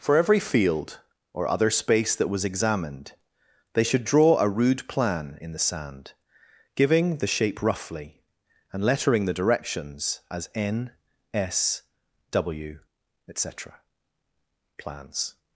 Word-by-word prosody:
For 145 - +4
every 210 +6 +5
field 100 - 0 0.3
or - - -4
other 110 - +2
space 110 0 +3
that - - 0
was 100 -1 -2
examined, 95 -8 -2 0.6
they 115 - +4
should 120 +2 +1
draw 155 +7 +6
a 105 - +3
rude 120 +6 +1
plan 85 - -2
in 80 0 -11
the 80 - 0
sand, 70 -3 -4 0.6
giving 160 +4 +4
the 100 - -2
shape 105 +1 0
roughly 75 0 -4 0.5
and 95 +1 -4
lettering 125 -4 +3
the 90 0 -2
directions 75 -4 -1
as 85 -1 -7
N, 110 +3 -3 0.4
S, - - +1 0.5
W, 75 -2 -4 0.5
et - - -12
cetera. - - -5 1.0
Plans. 70 -1 -7
105 Hz, 125 wpm, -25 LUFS, 80-125 Hz, 1.0 s, draw